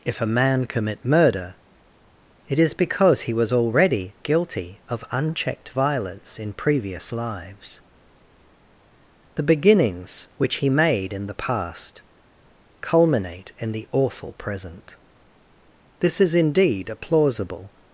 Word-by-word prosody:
If 120 - -4
a 115 - -1
man 130 +3 +2
commit 110 -4 -4
murder, 95 - +3 0.9
it 135 - -3
is 160 -1 +4
because 180 +1 +3
he 115 - -4
was 115 +1 0
already 115 - +2
guilty 145 - -2
of 120 -2 -6
unchecked 155 +6 -3
violence 130 -9 -2
in 105 -1 -8
previous 105 - -2
lives. 100 -5 -9 1.5
The 155 - -2
beginnings 155 - +3
which - - 0
he 140 - 0
made 135 -9 +2
in 100 0 -6
the 100 - -9
past - - -6 0.8
culminate 110 - +1
in 115 -1 -5
the 110 0 -8
awful 135 -2 -1
present. 95 -4 -11 1.0
This 175 +2 +2
is 180 -4 +5
indeed 155 - +3
a 110 - -7
plausible 120 - -1
120 Hz, 120 wpm, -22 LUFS, 100-155 Hz, 1.5 s, is